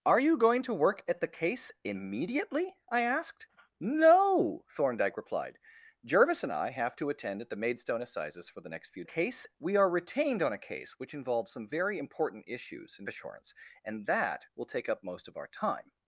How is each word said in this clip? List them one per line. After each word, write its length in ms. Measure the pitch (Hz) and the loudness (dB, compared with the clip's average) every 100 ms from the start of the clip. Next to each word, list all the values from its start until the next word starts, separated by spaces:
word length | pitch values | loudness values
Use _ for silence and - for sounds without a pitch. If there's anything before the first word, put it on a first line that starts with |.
"Are 160 | - 202 | 4 4
you 160 | 285 | 4
going 280 | 294 226 240 | 6 4 4
to 100 | 254 | -2
work 300 | 185 165 208 - | 2 2 2 -4
at 140 | - | -2
the 60 | 160 | -2
case 440 | - 165 247 - - | -2 -2 0 -4 -4
immediately?" 920 | - 98 95 104 180 269 415 294 370 - - | -8 -6 -4 -4 -2 -2 -2 -2 -4 -8 -4
I 100 | 240 | -2
asked. 440 | 240 285 339 - - _ _ _ | 0 -2 -6 -16 -20 _ _ _
"No," 880 | 185 311 320 359 392 370 120 - _ | -4 6 10 10 8 4 2 -2 _
Thorndyke 440 | - 139 113 98 | 0 0 2 0
replied. 440 | 107 - 87 65 - - - - _ | 0 -4 -4 -4 -12 -20 -20 -20 _
"Jervis 380 | 117 160 294 339 | 2 6 6 4
and 100 | 143 | -2
I 200 | 76 101 | -2 -2
have 240 | 127 120 | -2 -4
to 160 | - 143 | -2 -4
attend 280 | 143 107 101 | -4 -4 -6
at 100 | 120 | -6
the 120 | 101 | -2
Maidstone 400 | 117 120 - 117 | -2 -2 -4 -4
Assizes 480 | 120 - 76 85 82 | -4 -6 -8 -10 -14
for 120 | - | -14
the 80 | 85 | -12
next 200 | 82 - | -12 -12
few 140 | 92 | -14
case. 440 | 85 165 202 - - _ | -8 -4 -2 -4 -6 _
We 180 | 156 202 | -2 2
are 140 | 190 | 4
retained 540 | 175 170 254 294 220 | 2 -2 0 0 0
on 80 | 147 | -2
a 160 | 101 - | -2 -8
case 320 | 76 64 - | -10 -10 -12
which 160 | 127 147 | -10 -8
involves 340 | 127 117 107 | -2 -2 -2
some 180 | 127 107 | -10 -6
very 300 | 156 190 190 | -2 -2 -4
important 460 | 139 - 151 104 - | -8 -2 -2 -2 -10
issues 520 | 120 - - - - | -10 -10 -14 -14 -12
in 80 | 101 | -10
assurance, 440 | - - 50 - - - - | -10 -12 -14 -18 -20 -20 -14
and 220 | - 110 104 | -10 -8 -2
that 400 | 214 131 - - | -2 -2 -4 -10
will 120 | - 123 | -12 -6
take 220 | 127 117 | -6 -2
up 140 | 107 | -4
most 260 | 92 90 - | -4 -10 -10
of 80 | 85 | -12
our 120 | 71 | -12
time. 420 | - 208 - - _ | -4 -4 -4 -10 _